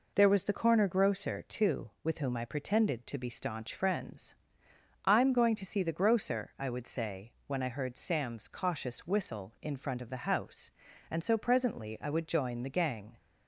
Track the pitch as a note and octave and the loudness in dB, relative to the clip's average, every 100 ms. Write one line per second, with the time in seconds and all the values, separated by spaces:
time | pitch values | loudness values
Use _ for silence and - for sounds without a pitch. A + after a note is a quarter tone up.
0 | _ - G3+ G3 - - A#3 A3+ G3+ F#3+ | _ 4 6 6 2 2 4 4 4 4
1 | G3 G3 - G2+ - - G3+ C3 A2 _ | 2 2 -2 -4 -6 0 2 2 -6 _
2 | D#3+ D#3 C3+ A#2+ A#2 D3 - G#3+ G#3+ A#2 | -4 -2 -2 -2 -4 -6 0 2 2 0
3 | - C3 B2+ - B2 A2 A2+ - F#3+ D#3+ | -4 -4 -4 -4 -4 -6 -8 -2 0 0
4 | - - - - _ _ _ - _ _ | -4 -8 -10 -10 _ _ _ -20 _ _
5 | - G#3+ C4+ B3 A#3 A3 G3 G3+ E3 D#3 | 2 4 4 4 4 2 0 0 0 2
6 | G3+ A#3 - A2+ G#2 - C3+ B2 B2 - | 4 4 2 -2 -4 -6 -4 -4 -2 -2
7 | A2 F#2+ A2 _ - C3+ B2+ B2 B2+ - | -2 -6 -12 _ -6 -2 -2 -2 -4 -2
8 | - D#3+ B2+ A2+ - - F#3 D#3+ C3 - | -2 0 -2 -4 -8 -2 -2 -2 -4 -6
9 | - G3+ - A2 G2 _ D3 C#3 - B2 | -2 0 0 -2 -8 _ -6 -4 -4 -6
10 | A#2 B2 F#3 D#3+ F#2+ - - _ - - | -6 -6 -2 -2 -2 -8 -8 _ -20 -20
11 | - E3 - A3+ - B3 B3 - A2 A2 | -6 -4 0 0 2 2 2 -4 -8 -6
12 | D3 D#3 D#3+ D#3+ B2+ A#2+ C3 F3 D#3+ A2+ | -2 -2 0 0 0 -4 -2 0 -2 -4
13 | G#2 A#2 _ _ | -10 -20 _ _